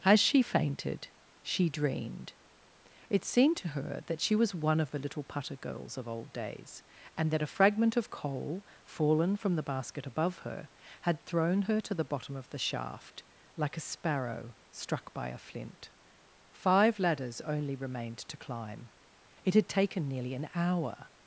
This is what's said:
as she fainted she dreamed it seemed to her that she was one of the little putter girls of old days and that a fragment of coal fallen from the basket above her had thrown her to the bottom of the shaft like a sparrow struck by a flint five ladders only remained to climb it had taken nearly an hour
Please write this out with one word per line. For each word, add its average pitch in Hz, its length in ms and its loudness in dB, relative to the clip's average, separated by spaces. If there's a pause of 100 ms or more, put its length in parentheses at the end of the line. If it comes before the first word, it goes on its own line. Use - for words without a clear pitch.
as 208 160 8
she - 220 6
fainted 143 680 0 (340)
she - 260 2
dreamed 131 640 -4 (760)
it 196 160 2
seemed 294 320 4
to - 120 -6
her - 360 -4
that 160 160 -4
she - 140 2
was 214 180 2
one 156 260 2
of 156 120 0
the 143 100 -4
little 139 240 -6
putter 139 320 -8
girls 127 420 -8
of 117 80 -8
old 113 280 -8
days - 500 -8 (340)
and 160 140 2
that 156 100 2
a 151 60 0
fragment 214 480 4
of 233 140 0
coal 139 560 -4 (180)
fallen 160 540 2
from 180 180 2
the 151 80 0
basket - 420 -4
above 160 340 0
her - 280 -8 (340)
had 165 240 0
thrown 170 380 2
her 214 200 2
to - 120 -6
the 160 100 0
bottom 139 320 -4
of 131 140 -10
the - 80 -8
shaft 123 640 -6 (340)
like 151 220 -2
a 156 40 -6
sparrow 127 760 -4 (160)
struck - 420 -6
by 123 160 -4
a 123 80 -8
flint - 540 -12 (580)
five 202 480 4
ladders 135 440 0
only 151 340 -2
remained 123 420 -6
to - 200 -12
climb 113 520 -8 (560)
it 190 80 2
had 214 160 6
taken 196 380 2
nearly 127 260 -2
an 135 220 -6
hour 170 520 0 (200)